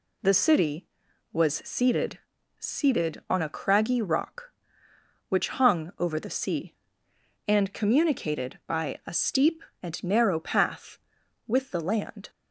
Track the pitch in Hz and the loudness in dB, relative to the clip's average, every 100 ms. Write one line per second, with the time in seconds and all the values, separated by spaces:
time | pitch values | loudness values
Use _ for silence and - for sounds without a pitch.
0 | _ _ 196 196 - 294 156 151 _ _ | _ _ 0 2 4 4 4 -2 _ _
1 | _ _ _ 165 160 - - - 247 170 | _ _ _ 0 0 0 -10 0 2 2
2 | - - _ _ _ _ - - 277 214 | -2 -6 _ _ _ _ -12 0 2 2
3 | 165 151 _ 180 156 - - 202 220 247 | -2 -6 _ -2 -2 -4 2 2 2 -2
4 | 185 165 - - - _ _ _ _ _ | 0 -2 -2 -14 -20 _ _ _ _ _
5 | _ _ _ 190 - - 254 175 160 - | _ _ _ -2 -2 2 2 4 -4 -4
6 | 175 151 151 - - 156 - _ _ _ | -2 -2 -6 -6 -2 -4 -4 _ _ _
7 | _ _ _ _ - 208 196 - 202 262 | _ _ _ _ 0 0 0 0 2 4
8 | 339 269 156 143 127 - - 160 156 - | 2 0 -4 -4 -6 -8 -6 -4 -4 -6
9 | - - - 269 294 320 - _ 175 165 | -8 -6 -2 2 2 0 -18 _ -10 -6
10 | 175 214 226 160 - 214 175 - - - | 0 2 2 0 -2 0 0 -4 -18 -20
11 | _ _ _ _ - 247 262 175 160 220 | _ _ _ _ -2 -2 0 -4 -2 -2
12 | - - - _ _ | -4 -10 -18 _ _